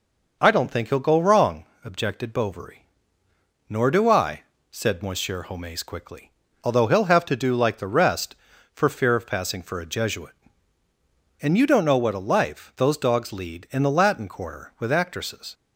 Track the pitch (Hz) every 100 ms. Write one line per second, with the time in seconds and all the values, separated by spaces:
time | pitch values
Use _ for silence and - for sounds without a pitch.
0 | _ _ _ _ 202 208 123 120 113 139
1 | 143 160 180 208 113 78 - _ 113 92
2 | 107 - 117 123 104 87 - - _ _
3 | _ _ _ _ _ _ _ 110 123 175
4 | 226 202 78 76 _ _ _ - 117 85
5 | 101 90 - 92 87 92 85 82 - 87
6 | - 85 _ _ _ _ 123 120 113 185
7 | 185 175 170 123 127 123 113 - 98 127
8 | 170 85 - - _ _ _ - 147 -
9 | 127 120 - 95 92 95 - 92 80 113
10 | 110 98 78 _ _ _ _ _ _ _
11 | _ _ _ _ 147 190 285 262 156 131
12 | 117 98 101 202 156 - - - 131 151
13 | 127 120 117 95 90 85 - 135 143 147
14 | 202 127 101 - 85 - - _ 117 156
15 | 175 95 - - - - _